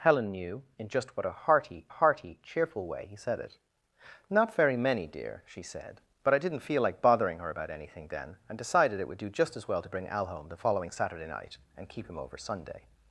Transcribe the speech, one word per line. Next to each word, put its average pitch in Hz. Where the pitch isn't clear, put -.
Helen 131
knew 95
in 110
just -
what 95
a 90
hearty 135
hearty, -
cheerful 160
way 78
he 101
said 113
it. -
"'Not 220
very 139
many, 120
dear,' 57
she -
said; -
but 135
I 139
didn't 156
feel 143
like 95
bothering 110
her 85
about 78
anything 76
then, 73
and 110
decided 120
it 85
would 82
do 104
just 160
as 110
well 90
to 95
bring 92
Al 101
home 82
the 85
following 95
Saturday 87
night 64
and 82
keep -
him 85
over 65
Sunday." -